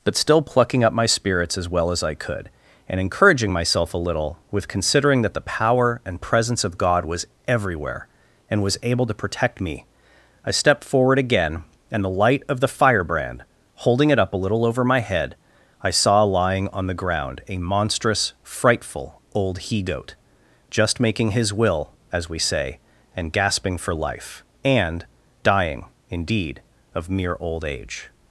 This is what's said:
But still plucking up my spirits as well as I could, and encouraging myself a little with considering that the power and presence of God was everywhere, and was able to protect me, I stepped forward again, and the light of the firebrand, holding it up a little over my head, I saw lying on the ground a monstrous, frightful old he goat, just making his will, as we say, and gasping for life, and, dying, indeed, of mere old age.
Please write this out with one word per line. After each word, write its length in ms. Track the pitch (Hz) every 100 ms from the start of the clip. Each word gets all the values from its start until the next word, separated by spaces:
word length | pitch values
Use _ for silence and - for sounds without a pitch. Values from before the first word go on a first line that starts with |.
But 140 | - -
still 240 | - 156
plucking 420 | 147 - 117 131
up 100 | 113
my 120 | 113
spirits 520 | 113 - 101 92 85 98
as 120 | 87
well 220 | 87 85
as 120 | 87
I 120 | 82
could, 340 | 73 - 71 - _ _ _ -
and 100 | 92
encouraging 540 | 95 - 196 143 104
myself 400 | 90 85 - 85
a 80 | 90
little 380 | 87 80 76 82 _
with 180 | 101 -
considering 540 | 101 - 147 143 131
that 120 | 110
the 80 | 76
power 600 | - - 110 123 120 117
and 160 | - 90
presence 420 | - 117 113 117
of 140 | 101 87
God 280 | 90 87
was 220 | 78 85 - _ -
everywhere, 600 | 120 98 80 67 62 - _ _ _ _
and 140 | 104
was 140 | 98 -
able 220 | 120 123
to 80 | 123
protect 480 | 104 104 - 127 -
me, 240 | 92 71 _ _ _ _ _ _
I 80 | -
stepped 320 | - 147 143
forward 360 | - 135 127 135
again, 440 | 127 107 80 82 - _ _
and 120 | 113
the 60 | 95
light 340 | 92 110 139 -
of 100 | 127
the 80 | 131
firebrand, 760 | - 135 113 80 82 64 62 - _ _
holding 340 | _ 127 123 151
it 100 | 131
up 140 | 95
a 80 | 98
little 240 | 95 113
over 180 | 117 117
my 160 | 123 131
head, 360 | 104 90 67 - _ _ _ _
I 80 | 95
saw 320 | - 110 101
lying 440 | 104 92 92 95 98
on 180 | 101 95
the 60 |
ground 480 | 85 92 80 67 64 -
a 100 | 92
monstrous, 760 | 87 101 107 - 113 104 - _
frightful 800 | - - 127 120 - - 67 - _
old 260 | 107 95 92
he 220 | - 110
goat, 340 | 92 69 - - _ _ _ _ _
just 280 | - 107 -
making 320 | 117 104 113
his 220 | 107 107
will, 380 | 101 98 80 73 _ _
as 160 | 90 82
we 120 | 82
say, 400 | - 80 67 - _ _ _
and 160 | - 82
gasping 460 | 101 98 - 98 87
for 160 | -
life, 500 | 82 73 58 - - _ _
and, 420 | 139 127 87 82 - _ _ _
dying, 420 | 107 98 87 64 - _ _
indeed, 520 | 87 82 110 78 62 _ _ _
of 140 | 95 85
mere 280 | 95 90 85
old 240 | 85 82
age. 480 | 78 65 - - - _ _